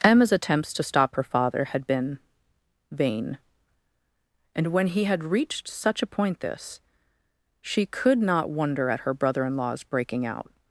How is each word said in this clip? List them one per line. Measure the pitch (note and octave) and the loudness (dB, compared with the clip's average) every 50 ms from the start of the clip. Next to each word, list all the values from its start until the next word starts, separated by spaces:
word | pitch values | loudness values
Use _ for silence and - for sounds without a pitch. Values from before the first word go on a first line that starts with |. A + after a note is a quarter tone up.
| - | 8
Emma's | G#3 A3+ A#3+ B3 A3 | 8 8 8 6 6
attempts | G#3 F3+ - - D#3 D3+ D3+ - - | 4 0 2 2 0 0 0 -4 -6
to | - D3+ | -6 -6
stop | - - C#3+ C3+ - - | 0 2 2 2 4 2
her | C3 C3 | -4 -4
father | - - B2 B2 B2 - - C#3 | 0 0 0 2 2 0 -2 -4
had | - - C3+ C3+ | -2 -4 -4 -2
been | - C3+ C3 B2+ C#3 C#3+ - _ _ _ _ _ _ _ _ _ _ _ _ _ _ | 0 -2 0 0 -4 -6 -8 _ _ _ _ _ _ _ _ _ _ _ _ _ _
vain; | D3+ C#3+ C#3+ C3 G#2+ A2 A2+ - D3 - _ _ _ _ _ _ _ _ _ _ _ _ _ _ _ _ _ _ _ _ _ _ _ | -4 -2 -2 0 0 -4 -6 -6 -8 -10 _ _ _ _ _ _ _ _ _ _ _ _ _ _ _ _ _ _ _ _ _ _ _
and | D#3 D#3+ | -4 -2
when | E3 E3 F#3 F#3+ | 0 0 0 0
he | F#3 F3 G#3 G#3 | 0 0 0 0
had | G3 G3 E3+ D#3 | 0 0 -2 0
reached | D#3+ F3+ A#3 D#4 - - - - | -2 0 0 0 -2 -6 -12 -12
such | - - - - A3+ A3 - | -14 -14 -2 -2 0 0 0
a | B3 | -4
point | - - - G3+ G3 F3 _ | -4 -2 -2 -2 -2 -2 _
this, | - - A#1 - - - - - _ _ _ _ _ _ _ _ _ _ _ _ _ _ _ _ | -6 -8 -8 -8 -12 -18 -18 -20 _ _ _ _ _ _ _ _ _ _ _ _ _ _ _ _
she | - - - A3 G3+ | -12 -4 -2 -2 -2
could | - - - - B3+ C4+ A#3+ | -2 -6 0 2 2 4 4
not | G#3+ F#3+ F3+ F3+ - - | 2 2 2 0 0 -2
wonder | D3+ D3+ D3+ D3 C#3+ C#3 C3 B2+ | -2 -2 -2 -2 0 0 0 -2
at | A2+ A2 | -2 -2
her | - C3+ C3+ | -2 -4 -2
brother | C3+ C#3+ C3 C3 C#3 C3 | 0 0 0 0 0 -2
in | C3 C3+ | -2 -2
law's | C3+ B2 B2 B2 - - | -2 -4 -4 -4 -6 -8
breaking | _ - B2+ A#2+ - - B2 B2 | _ -4 -4 -2 -2 -4 -4 -4
out. | A#2 A2 A1+ - - _ _ _ _ | -4 -6 -8 -12 -14 _ _ _ _